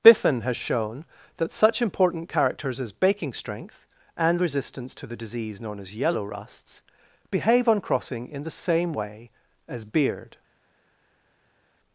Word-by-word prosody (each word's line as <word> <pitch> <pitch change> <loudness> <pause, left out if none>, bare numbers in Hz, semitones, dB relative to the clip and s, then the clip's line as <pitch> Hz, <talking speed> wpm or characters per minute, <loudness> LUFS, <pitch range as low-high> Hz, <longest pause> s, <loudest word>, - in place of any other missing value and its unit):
Biffen 200 - +9
has 125 0 -1
shown 115 +6 -2 0.3
that 165 - -1
such 220 +2 +5
important 180 -6 +1
characters 140 -4 0
as 120 -5 -4
baking 185 - +1
strength - - -7 0.4
and 170 +1 +3
resistance 140 -6 -2
to - - -10
the 120 - -7
disease 110 -2 -6
known 105 -3 -7
as 100 +1 -10
yellow 135 -1 0
rusts 100 0 -10 0.5
behave 240 +3 +3
on 220 -2 +6
crossing 125 -7 -2
in 140 -1 -8
the 160 - -6
same 170 0 +2
way 110 -2 -7 0.4
as 115 -3 -7
beard. 135 +7 -1
135 Hz, 140 wpm, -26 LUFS, 115-170 Hz, 0.5 s, Biffen